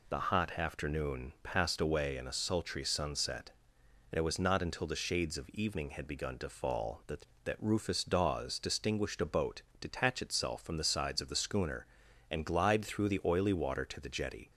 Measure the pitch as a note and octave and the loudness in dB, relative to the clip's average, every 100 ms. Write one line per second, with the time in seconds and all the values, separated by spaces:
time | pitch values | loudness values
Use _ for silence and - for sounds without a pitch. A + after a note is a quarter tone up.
0 | - C#2+ - F#2+ E2 - E2 - D2 D#2 | -4 -2 2 2 2 -2 -4 -2 0 0
1 | D2 C2 B1+ - - F#2+ F2 - E2 D#2 | 0 -2 -8 -12 -2 2 2 2 2 2
2 | C#2+ C2+ B1+ - - F2+ - - C#2 - | 0 -2 -6 -4 0 0 -2 -4 -2 -2
3 | D2 C#2+ - B1 - - _ _ - - | -2 -2 -2 -4 -10 -20 _ _ -20 -20
4 | - D#2+ D#2+ D#2 F2+ F#2 F2 - E2 D#2 | -4 0 0 2 2 4 0 -2 -4 -2
5 | - F2 E2 D2 - - G#2+ D#2+ C#2+ - | 0 2 0 -2 -6 -4 -2 -2 -6 -6
6 | C#2 C#2 C2+ B1+ C2 - C2 A#1 A1 - | -8 -6 -6 -6 -8 -2 0 0 -2 -6
7 | - - - - D2+ - G#2+ A2 - F2+ | -8 -10 -10 -8 -6 -2 2 2 2 -2
8 | - F2+ E2+ A#1+ B1+ - F2+ - G#2+ G#2+ | 2 4 4 2 -4 -4 -2 0 0 0
9 | G2+ - E2 E2 C2 - - - - - | 0 0 0 2 0 -4 -18 -12 -10 2
10 | B2+ - - - B1+ A#2 - D#2+ D#2 - | 0 2 -2 -2 -2 -4 -4 -2 0 2
11 | C#2 C#2 C#2 C#2+ - G#2 E2+ B1 - - | 0 -2 -2 -2 0 2 2 -2 -8 -20
12 | - - - D#2 D#2 E2+ G2 G#2+ G#2+ - | -20 -20 -6 -4 2 4 6 4 0 0
13 | G#2 G2 - F2 G2+ F2+ C#2 C2 C2+ - | 2 4 4 4 4 4 2 0 -4 -6
14 | C#2 - C2+ - - | -6 -4 -4 -6 -14